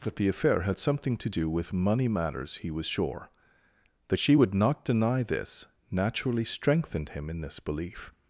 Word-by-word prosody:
That 110 - -5
the 100 - +1
affair 95 - +3
had 95 +1 -1
something 140 -4 0
to 115 - -4
do 85 -7 -1
with 85 +3 -3
money 105 +7 +2
matters 85 - -2
he 85 - -7
was 80 0 -5
sure. - - -3 0.8
That - - +1
she 145 - +6
would 125 -9 +6
not 110 +9 +2
deny 120 +1 +2
this - - -4 0.2
naturally 115 +5 0
strengthened 145 - 0
him 75 +2 -8
in 80 0 -7
this 75 0 -7
belief. 80 +4 -7
100 Hz, 180 wpm, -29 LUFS, 85-125 Hz, 0.8 s, she